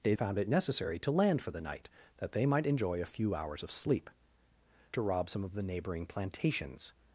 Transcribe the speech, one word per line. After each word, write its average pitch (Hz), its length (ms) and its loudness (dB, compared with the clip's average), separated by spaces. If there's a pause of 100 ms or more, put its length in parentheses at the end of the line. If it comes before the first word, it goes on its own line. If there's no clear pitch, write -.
They 107 120 4
found 101 260 0
it 101 100 0
necessary 107 520 2
to 139 100 0
land 180 300 4
for - 100 -4
the 82 100 -2
night, 76 300 -8 (280)
that 90 140 -4
they 110 140 2
might 143 200 4
enjoy 104 360 2
a 85 40 -2
few 104 300 0
hours 78 280 -6
of - 80 -6
sleep. - 380 2 (840)
To 123 80 0
rob 90 280 0
some 101 140 -2
of 92 100 -6
the 104 80 -4
neighboring 90 440 -4
plantations. 95 880 -4 (220)